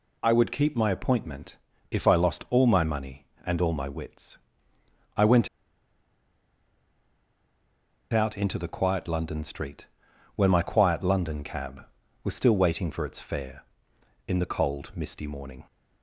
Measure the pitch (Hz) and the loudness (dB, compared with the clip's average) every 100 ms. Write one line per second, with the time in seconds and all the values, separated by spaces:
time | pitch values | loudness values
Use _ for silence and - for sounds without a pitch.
0 | _ _ 117 117 117 - 147 117 110 92 | _ _ 2 4 2 2 0 2 0 0
1 | - 123 - 69 - - _ _ _ 101 | 0 -2 -2 -12 -12 -20 _ _ _ 0
2 | 107 87 87 - - 123 127 95 80 73 | 4 4 4 0 0 2 4 4 2 -2
3 | 67 67 _ _ - 85 87 76 69 71 | -6 -14 _ _ -4 0 0 -2 -6 -8
4 | 69 - - - _ _ _ _ _ _ | -10 -14 -18 -18 _ _ _ _ _ _
5 | _ - 107 120 - _ _ _ _ _ | _ 2 6 6 4 _ _ _ _ _
6 | _ _ _ _ _ _ _ _ _ _ | _ _ _ _ _ _ _ _ _ _
7 | _ _ _ _ _ _ _ _ _ _ | _ _ _ _ _ _ _ _ _ _
8 | _ 113 107 101 101 95 82 - 92 95 | _ 0 0 -2 -4 -2 -6 -2 -2 -2
9 | - 80 80 78 76 - 73 69 - _ | -2 -4 -2 -4 -6 -8 -10 -10 -20 _
10 | _ _ _ - 98 90 87 - 92 85 | _ _ _ 0 4 4 2 4 4 2
11 | 90 98 85 73 71 73 67 69 - _ | 0 0 0 -6 -6 -8 -8 -12 -20 _
12 | _ _ 104 - 127 101 90 - 85 - | _ _ -4 2 2 4 2 2 -4 -4
13 | 73 - - 76 65 67 _ _ _ _ | -6 -8 -8 -8 -8 -14 _ _ _ _
14 | _ _ - 92 90 - 76 71 - - | _ _ -4 -2 -2 0 -2 -2 -10 -8
15 | 78 - 76 71 67 65 - _ _ _ | -6 -6 -8 -8 -12 -14 -20 _ _ _